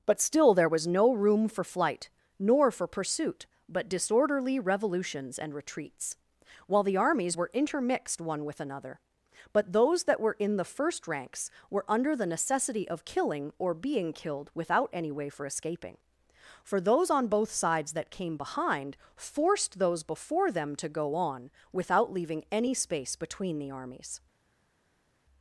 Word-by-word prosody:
But 210 -1 +4
still 310 -4 +7
there 175 -4 +5
was 160 +1 +1
no 205 +8 +6
room 210 0 +4
for 205 -3 -4
flight, 170 -4 -2 0.3
nor 250 +6 +6
for 180 -4 -4
pursuit, 305 - -2 0.2
but 210 - -3
disorderly 260 - +2
revolutions 185 - -2
and 155 -1 -7
retreats, 145 - -8 0.5
while 205 +2 +4
the 195 -1 +1
armies 185 - +3
were 175 +1 -2
intermixed 255 - -1
one 155 -3 -5
with 150 +2 -9
another; 140 -3 -10 0.5
but 210 -4 +2
those 315 +11 +5
that 290 - +3
were 220 -1 +1
in 205 0 +1
the 180 -3 -1
first 330 - -3
ranks - - -5 0.2
were 200 -1 -2
under 255 +9 +2
the 210 -8 -2
necessity 220 +5 0
of 170 0 -7
killing 150 - -2
or 180 -2 -1
being 170 - -2
killed, 145 -2 -8
without 165 -1 +1
any 165 -4 -4
way 145 0 -6
for 145 0 -10
escaping; 160 +4 -6 0.7
for 200 - -1
those 250 - +4
on 275 -5 +4
both 210 0 +1
sides 165 -4 +1
that 155 -1 -5
came 170 -5 -7
behind 140 -1 -3 0.2
forced 330 - +1
those 175 -4 +1
before 310 - -1
them 145 - -4
to 160 - -5
go 150 0 -3
on, 140 -7 -3 0.2
without 185 +4 +2
leaving 165 -4 -5
any 240 +5 +1
space 140 - -2
between 165 -1 -6
the 140 -1 -7
armies. 130 -1 -11
185 Hz, 160 wpm, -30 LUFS, 155-235 Hz, 0.7 s, still